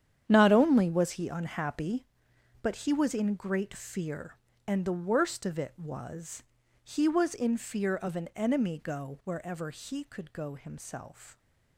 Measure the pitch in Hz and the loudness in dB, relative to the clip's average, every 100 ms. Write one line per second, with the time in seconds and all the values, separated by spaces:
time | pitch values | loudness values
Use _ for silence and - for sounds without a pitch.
0 | _ _ - 214 208 208 320 254 190 170 | _ _ 6 8 10 8 8 6 6 2
1 | 175 - 170 170 165 - 151 - 156 247 | 0 -2 -6 -6 -6 -4 -6 -4 -4 -4
2 | _ _ _ _ _ _ 226 202 - 285 | _ _ _ _ _ _ -4 -2 -2 2
3 | 285 220 208 202 196 190 196 - - - | 2 0 -2 -2 -2 -2 -2 -10 -10 -6
4 | 160 143 - - _ _ - 196 185 175 | -6 -8 -12 -18 _ _ -2 0 0 -2
5 | 175 240 339 - 190 160 139 - 151 139 | 2 2 2 -2 -6 -4 -8 -8 -10 -10
6 | 123 165 165 - _ _ _ _ - - | -10 -12 -14 -16 _ _ _ _ -8 0
7 | 311 330 339 - 240 233 - 214 196 190 | 2 4 2 0 0 0 -4 -2 0 0
8 | 190 170 170 - 226 285 202 156 - 143 | -2 -6 -8 -2 0 2 0 -2 -6 -6
9 | 139 143 - 170 175 170 160 - - 277 | -8 -10 -6 -6 -6 -8 -8 -10 -10 -10
10 | 294 - 160 - 147 143 156 151 - 147 | -8 -12 -12 -10 -10 -10 -14 -14 -12 -12
11 | - - - - _ _ _ | -12 -20 -20 -20 _ _ _